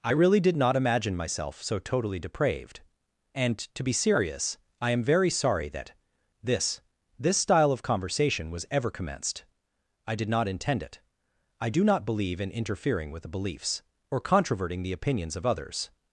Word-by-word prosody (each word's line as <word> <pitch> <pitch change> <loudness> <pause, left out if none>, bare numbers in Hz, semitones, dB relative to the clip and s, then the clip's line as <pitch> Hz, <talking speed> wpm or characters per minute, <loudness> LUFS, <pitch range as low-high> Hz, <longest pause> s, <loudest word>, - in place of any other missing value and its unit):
I 115 - +2
really 180 +9 +7
did 185 -2 +4
not 130 -2 +4
imagine 115 -7 +2
myself 85 -1 -4
so - - -2
totally 105 -7 -2
depraved. - - -3 0.5
And 125 -4 +1 0.2
to 150 - -5
be 130 -1 0
serious, 205 - +2 0.2
I 120 0 +1
am 120 0 +2
very 175 +8 +5
sorry 130 - +1
that - - -10 0.5
this - - +1 0.4
this 175 +6 +3
style 150 -5 +6
of 125 - -5
conversation 110 - 0
was 85 0 -7
ever 135 -6 0
commenced. 70 -7 -5 0.6
I 110 - -2
did 110 0 -4
not 115 0 +2
intend 95 -2 -2
it. - - -15 0.6
I 115 - -2
do 170 - +2
not 205 -3 +4
believe 100 -6 -2
in 100 -1 -3
interfering 115 - -3
with 80 +1 -11
the - - -12
beliefs, 95 -2 -3 0.3
or - - -1
controverting 90 -1 +2
the 95 0 -4
opinions 90 - -2
of - - -8
others." - - -2
115 Hz, 170 wpm, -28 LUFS, 95-140 Hz, 0.6 s, really